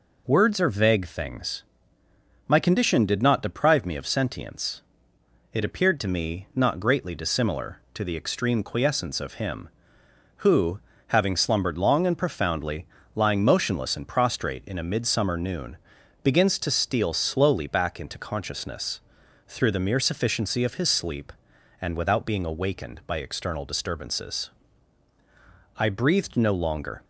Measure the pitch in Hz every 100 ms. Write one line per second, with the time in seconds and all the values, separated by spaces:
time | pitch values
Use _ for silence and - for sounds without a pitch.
0 | _ _ - 147 220 202 170 101 110 110
1 | 87 - 71 60 - - _ _ _ _
2 | _ _ _ _ - 151 175 185 240 151
3 | 101 101 131 135 101 - 156 151 90 73
4 | - - 127 - 57 - - - _ _
5 | _ _ _ _ _ 113 104 - 185 151
6 | 98 90 80 87 - 131 123 90 104 139
7 | 90 82 - - 113 71 53 - _ -
8 | 90 80 - - 120 117 98 120 135 139
9 | 82 - 71 - 101 57 - _ _ _
10 | _ _ _ _ 202 147 85 98 _ _
11 | _ 110 98 92 - 107 90 80 101 147
12 | 180 170 175 - 92 80 76 78 - -
13 | _ - 107 104 107 185 - 85 65 -
14 | 69 - 123 - 73 65 - 92 85 107
15 | 117 - 98 85 90 85 62 78 _ -
16 | _ _ 135 143 190 - - - - 123
17 | 92 80 - - 147 104 71 92 90 -
18 | 78 - - 107 - - - 58 - -
19 | _ _ _ _ _ - 120 92 92 131
20 | - - 120 - 104 123 123 - 175 -
21 | 87 71 71 - _ _ _ _ 87 82
22 | 85 110 110 101 85 80 95 92 60 58
23 | - 82 67 - 92 78 71 - - 80
24 | 62 - 50 - - _ _ _ _ _
25 | _ _ _ _ - - _ - 110 98
26 | 127 190 - - 110 95 82 78 73 55